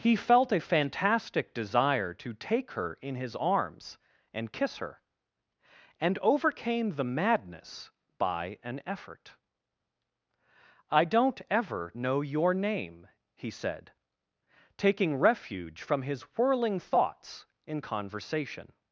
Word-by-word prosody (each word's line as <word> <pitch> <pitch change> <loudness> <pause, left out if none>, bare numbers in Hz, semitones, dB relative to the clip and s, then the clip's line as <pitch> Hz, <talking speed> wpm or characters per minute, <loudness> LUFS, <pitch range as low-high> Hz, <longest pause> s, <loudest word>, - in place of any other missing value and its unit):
He 230 0 +6
felt 245 +4 +5
a 180 -7 +1
fantastic 185 - +1
desire 115 -3 +1
to 120 - -9
take 230 - -2
her - - -5
in 135 0 -6
his 125 -2 -6
arms - - -1 0.3
and 110 0 -6
kiss 275 - -2
her, - - -10 1.0
and 180 +3 +2
overcame 235 - +2
the 140 -2 -2
madness 130 - -1 0.3
by 90 +5 -2
an 120 +3 -7
effort. 195 +2 -10 1.5
"I 155 +2 +6
don't 235 +9 +3
ever 190 - -1
know 130 +3 0
your 155 +5 +2
name," 140 - -3 0.3
he - - -8
said, - - -6 0.9
taking 195 -6 +3
refuge 95 - +1
from 145 -3 0
his 135 -1 -5
whirling 235 -5 +2
thoughts 175 - -1 0.2
in 155 -1 -5
conversation. 105 +5 -6
150 Hz, 115 wpm, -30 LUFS, -, 1.5 s, He